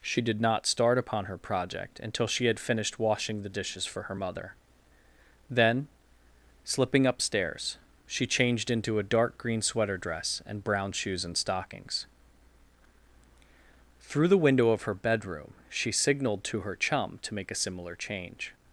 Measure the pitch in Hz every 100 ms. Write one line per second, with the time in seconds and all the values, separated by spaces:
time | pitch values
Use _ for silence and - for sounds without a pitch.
0 | - - 117 107 113 110 - - 117 123
1 | - 110 95 92 - 95 101 92 95 -
2 | 113 - 113 - 120 110 - 113 104 -
3 | 110 104 - 107 101 101 92 95 - -
4 | - 98 92 90 90 - _ _ _ _
5 | _ _ _ _ _ 120 113 123 147 _
6 | _ _ _ _ _ _ - - 127 139
7 | 131 - - 107 85 - - - _ _
8 | - - 120 - 123 117 - 117 110 107
9 | 104 113 120 - 120 113 - 113 104 95
10 | 87 80 - - - 104 104 101 98 90
11 | 101 92 90 85 - 92 - - - -
12 | - _ _ _ _ _ _ _ _ _
13 | _ - - - _ _ - _ _ _
14 | - 143 170 196 147 131 117 107 - 98
15 | 113 113 101 78 73 - - - 113 -
16 | - 139 127 101 - 110 95 92 - 143
17 | 104 - - 104 95 - 104 90 87 87
18 | - 101 90 - - - _